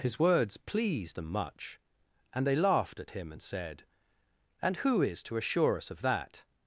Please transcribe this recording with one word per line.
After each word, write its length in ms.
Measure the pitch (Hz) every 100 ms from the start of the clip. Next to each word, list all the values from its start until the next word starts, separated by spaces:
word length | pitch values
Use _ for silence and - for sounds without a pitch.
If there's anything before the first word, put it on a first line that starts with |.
His 160 | 127 -
words 400 | 170 170 110 -
pleased 600 | - 214 226 131 87 -
them 140 | 80
much; 480 | 104 80 - - - _ _ _ _ _
and 140 | 127 135
they 80 |
laughed 440 | 139 196 151 95 -
at 120 | -
him 200 | 101 82
and 120 | 80
said, 400 | - 95 85 76 _ _ _ _ _ _ _ _
"And 140 | 175
who 260 | 185 269 233
is 200 | 123 87
to 120 | -
assure 400 | 113 - 170 147
us 160 | 90 -
of 100 | 85
that? 440 | 127 104 69 - _ _